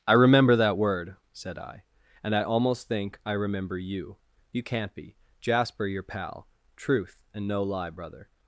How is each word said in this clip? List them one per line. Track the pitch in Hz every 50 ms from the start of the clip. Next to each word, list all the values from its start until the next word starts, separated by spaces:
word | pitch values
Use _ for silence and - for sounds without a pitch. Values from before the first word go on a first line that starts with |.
| _
"I | - 110
remember | 120 127 127 135 135 135 123 120
that | 113 110 107 98
word," | 95 107 104 95 90 87 92 95 _ _ _
said | _ - - 92 87
I, | - - - - 98 _ _ _ _ _ _ _ _ -
"and | 107 107
I | 104 107
almost | 92 113 117 123 127 123 - -
think | _ 113 104 101 101 - - _
I | 107 104
remember | 101 104 101 101 95 95 90 92
you. | 92 92 92 98 95 80 - 101 _ _ _ _ _ _ _
You | - 120 117
can't | - 123 113 107 101 _
be" | - 76 - _ _ _ _ _ _
"Jasper, | - 120 117 120 120 - _ - 107
your | 98 98 95 92
pal! | - - 98 90 73 - - - _ _ _ _ _ _
Truth, | - - - 139 113 87 - - _ _ _ -
and | 107 101
no | 101 104 101 101
lie, | 98 98 92 87 85
brother." | 82 90 85 80 - 67 - _ _ _ _